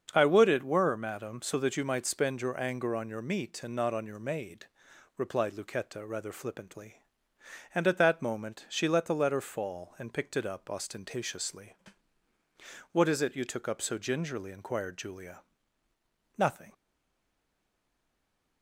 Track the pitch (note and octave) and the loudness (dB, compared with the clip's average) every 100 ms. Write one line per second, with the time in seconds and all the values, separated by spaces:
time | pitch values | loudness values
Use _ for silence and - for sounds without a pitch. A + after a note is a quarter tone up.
0 | - D#3+ D3 F#3+ A3 C#3 C3 E3 F3+ A2 | 4 6 8 10 8 6 4 2 4 2
1 | A2 G#2 G#2+ A#2+ - D3 C3 C#3+ C#3 B2+ | -4 -6 -8 -8 -2 0 0 0 -2 -2
2 | - - C#3 C3 B2+ - B2+ B2+ A#2+ A2+ | -2 0 0 0 -4 -2 -4 -2 -2 -2
3 | A2+ A2 A#2+ G3+ A#2+ - A#2+ A#2+ A#2 A2+ | -4 -6 -4 -4 -4 -8 -6 0 0 0
4 | G#2+ G#2 A#2+ D#3+ G2+ E2+ - _ - - | -6 -8 -6 -6 -6 -14 -20 _ -20 -20
5 | - - B2+ B2+ G#2+ G2+ G#2 B2 - G#2+ | -18 -6 0 2 0 -2 -4 -4 -4 -10
6 | G#2+ A2 G#2 - A#2+ G#2+ G2 - G#2+ - | -6 -6 -6 -6 -8 -8 -14 -16 -18 -20
7 | _ _ _ _ - - - F3 F3 F#3 | _ _ _ _ -20 -20 -4 2 2 6
8 | E3 E3 B2 A2 G#2+ A2 - - D#3+ E3 | 6 6 -2 -2 -6 -12 -8 0 4 4
9 | E3 D#3 C#3+ C3+ - - G2 F2+ F2+ - | 2 2 2 2 -2 -4 -4 -6 -12 -12
10 | A#2 C#3+ - C#3 G#2+ F#2+ - G2+ - G#2+ | -6 -6 -2 -4 -4 -8 -8 -8 -8 -10
11 | F#2+ B2+ - F2+ - F#2+ G#2 - - _ | -8 -6 -6 -6 -8 -8 -20 -20 -20 _
12 | _ _ _ _ _ _ - - - E3+ | _ _ _ _ _ _ -20 -18 -2 4
13 | E3 C#3+ C3+ C3+ A#2+ B2 A#2 A2 - A2+ | 4 4 0 0 -4 -4 -4 -4 -4 -4
14 | G#2+ C3+ E3 A#2+ F#2+ F#2+ - A#2 F#2+ F2+ | -2 -2 -2 -6 -8 -12 -4 -4 -4 -8
15 | G2+ F#2+ F2+ F2 _ _ _ _ _ _ | -10 -10 -14 -16 _ _ _ _ _ _
16 | _ _ _ - F3+ - - _ _ _ | _ _ _ 0 0 0 -20 _ _ _
17 | _ _ _ _ _ _ _ _ _ _ | _ _ _ _ _ _ _ _ _ _
18 | _ _ _ _ _ _ | _ _ _ _ _ _